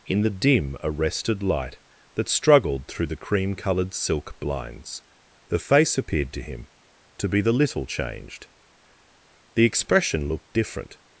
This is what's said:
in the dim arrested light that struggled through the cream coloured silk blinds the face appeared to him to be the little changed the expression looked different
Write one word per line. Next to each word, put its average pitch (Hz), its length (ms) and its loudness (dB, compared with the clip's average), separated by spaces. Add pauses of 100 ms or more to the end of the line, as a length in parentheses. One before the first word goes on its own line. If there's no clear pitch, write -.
in 101 160 2
the 107 80 2
dim 95 540 2
arrested 78 600 -2
light 73 360 -2 (360)
that - 140 -2
struggled 85 580 4
through - 200 -2
the 76 80 -4
cream 95 400 -2
coloured 92 380 0
silk - 460 -4
blinds 62 640 -8 (460)
the - 100 0
face 151 380 4
appeared 73 360 -2
to 69 80 -8
him 62 280 -12 (480)
to 98 120 -2
be 101 120 2
the 107 100 2
little 123 340 0
changed 53 640 -8 (1080)
the 113 100 6
expression 113 600 0
looked 78 260 -6
different - 440 -4 (220)